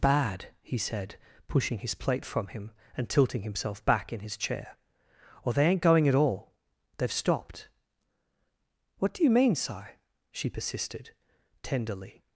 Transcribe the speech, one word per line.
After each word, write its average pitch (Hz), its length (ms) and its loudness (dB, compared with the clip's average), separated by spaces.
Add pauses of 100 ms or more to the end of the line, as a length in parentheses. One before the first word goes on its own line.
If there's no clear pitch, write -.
"Bad," 135 460 2 (140)
he - 160 -4
said, 101 380 -6 (320)
pushing 127 320 0
his - 160 -6
plate - 300 -4
from 101 220 -4
him, 104 240 -10 (260)
and 120 120 -4
tilting 127 340 2
himself 104 420 -6
back 113 260 2
in 113 80 -6
his 104 160 -8
chair. - 420 -6 (680)
"Or 120 100 0
they 143 140 4
ain't 180 140 2
going 165 260 6
at 131 80 6
all. 123 360 2 (460)
They've 123 140 -2
stopped." - 580 -2 (1300)
"What - 160 0
do - 100 0
you 285 60 6
mean, 233 260 6
Si?" 98 260 -6 (500)
she - 180 -4
persisted, - 600 -8 (520)
tenderly. 107 600 -6 (120)